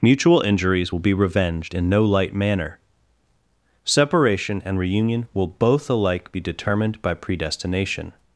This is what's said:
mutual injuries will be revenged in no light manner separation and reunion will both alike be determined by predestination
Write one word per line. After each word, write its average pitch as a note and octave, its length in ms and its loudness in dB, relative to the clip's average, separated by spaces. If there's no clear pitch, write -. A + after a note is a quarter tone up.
mutual C#3 380 6
injuries F#2 520 0
will F2 100 -4
be G2 120 2
revenged F2+ 640 0
in F2+ 160 0
no G#2 160 4
light G2 300 0
manner G2 440 -2
separation B2+ 800 0
and F#2+ 160 -4
reunion A2 540 -2
will F#2+ 140 -2
both B2 420 0
alike G2 420 -2
be F#2 100 -6
determined G#2 600 -4
by F2 140 -2
predestination E2+ 1000 -6